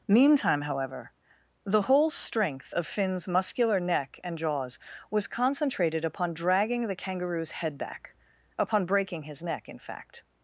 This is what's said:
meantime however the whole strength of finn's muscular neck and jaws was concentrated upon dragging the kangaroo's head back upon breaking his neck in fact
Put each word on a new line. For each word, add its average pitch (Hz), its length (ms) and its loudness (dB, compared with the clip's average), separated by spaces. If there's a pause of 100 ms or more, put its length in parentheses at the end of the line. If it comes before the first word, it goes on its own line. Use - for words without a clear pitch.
meantime 220 560 6
however 135 480 -4 (520)
the 208 200 2
whole 285 260 4
strength - 640 -2
of 165 160 -2
finn's 190 400 -2
muscular 190 540 2
neck 170 420 -2
and 170 140 -4
jaws 147 420 -2 (300)
was 208 180 0
concentrated 240 800 0
upon 170 280 -2
dragging 208 540 0
the 190 80 -4
kangaroo's 175 560 -4
head 151 260 -4
back - 380 -10 (420)
upon 202 280 2
breaking 185 380 0
his 147 200 -8
neck 156 240 -4
in 123 100 -12
fact - 460 -12 (200)